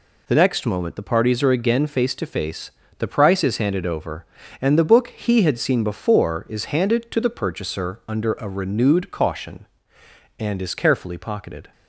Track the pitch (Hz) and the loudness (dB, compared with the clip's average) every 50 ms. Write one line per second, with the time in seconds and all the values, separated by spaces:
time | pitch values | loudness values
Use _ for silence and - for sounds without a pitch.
0 | _ _ _ _ _ _ 123 143 175 190 - - - 120 98 90 87 85 - - | _ _ _ _ _ _ 4 4 4 2 0 -4 -4 -2 -2 -2 -4 -4 -6 -10
1 | 104 - 120 113 117 123 123 123 139 135 127 120 113 120 117 131 147 147 - 135 | -6 0 0 2 2 2 0 2 2 2 2 2 2 0 2 2 0 -2 0 -2
2 | 123 123 - - - - - 92 78 80 80 - - - _ _ _ _ _ _ | -2 -2 -4 -8 -10 -6 -4 -4 -4 -4 -6 -10 -14 -18 _ _ _ _ _ _
3 | 117 - - - 143 165 190 185 - 131 - - 110 101 95 95 87 87 82 78 | -8 -4 2 4 4 4 4 4 0 -2 -2 -2 -2 -2 -2 -2 -2 -2 -4 -4
4 | - 80 78 80 - _ _ - - - - - 131 139 147 160 165 160 220 247 | -6 -8 -10 -10 -12 _ _ -20 -20 -20 -12 -2 0 2 4 4 6 6 6 4
5 | 247 - - - - - 240 240 190 160 131 123 - - 131 120 107 107 104 - | 4 0 -18 -6 0 2 4 4 4 4 2 0 -2 -2 0 0 0 -2 -4 -2
6 | - - 226 165 98 82 82 82 - - 104 107 - - - 156 185 202 233 233 | 2 4 4 4 4 2 -2 -4 -6 -8 -8 -8 -6 -4 -2 -2 0 0 0 -2
7 | 233 _ - 233 214 240 - - 110 92 85 - 92 - - 101 90 90 101 - | -2 _ -4 -2 -2 -2 -2 -2 -4 -4 -4 -6 -10 -8 -6 -4 -4 -6 -6 -8
8 | _ - 110 110 107 113 110 - 120 101 95 98 95 95 101 107 123 135 156 185 | _ -6 -4 -2 -2 -2 -2 -2 -6 -6 -6 -4 -4 -2 0 2 4 4 4 2
9 | 180 - - - 123 92 76 - - - - - - _ _ _ _ _ _ - | 0 -4 -2 0 0 0 0 -4 -12 -14 -14 -16 -18 _ _ _ _ _ _ -20
10 | - - - - _ _ _ - 110 104 101 92 92 90 - - - 160 139 - | -20 -20 -20 -20 _ _ _ -6 -4 -4 -2 -2 -4 -6 -6 -2 0 0 0 0
11 | - 90 87 85 - 113 107 104 - - - 76 - - _ _ _ | -2 -10 -10 -8 -8 -8 -8 -8 -10 -12 -14 -14 -16 -18 _ _ _